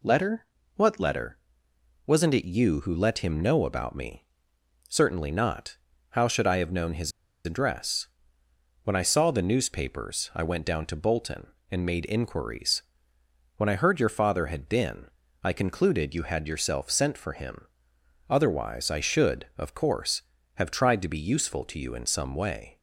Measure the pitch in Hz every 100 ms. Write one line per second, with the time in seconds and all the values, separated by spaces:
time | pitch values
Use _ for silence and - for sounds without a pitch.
0 | 107 135 190 226 _ _ _ - 214 -
1 | 76 67 57 - _ _ _ _ _ _
2 | - 151 165 127 87 95 117 73 92 85
3 | 107 - 92 78 95 151 78 62 60 -
4 | 60 - _ _ _ _ _ _ _ -
5 | 147 90 73 85 113 - - - _ _
6 | _ - 120 - 98 92 82 90 85 85
7 | 78 - _ _ 85 82 135 64 - -
8 | - _ _ _ _ _ _ _ - 98
9 | 87 147 165 120 90 123 - - 67 71
10 | 52 - - - 82 85 78 80 78 76
11 | 107 117 - - - _ _ 95 87 87
12 | - 110 117 82 57 55 - - _ _
13 | _ _ _ _ _ _ 104 95 175 185
14 | 110 - 104 90 78 80 67 110 90 50
15 | - _ _ _ 95 90 95 - 196 131
16 | 73 82 78 82 76 78 - 71 - -
17 | 143 - - - 67 - - _ _ _
18 | _ _ - 139 143 73 53 60 - 76
19 | - 156 110 62 - - 80 - 151 95
20 | - - _ _ _ - 87 - 127 113
21 | 90 78 80 147 - 71 - 76 64 60
22 | 58 - 67 69 101 53 58 _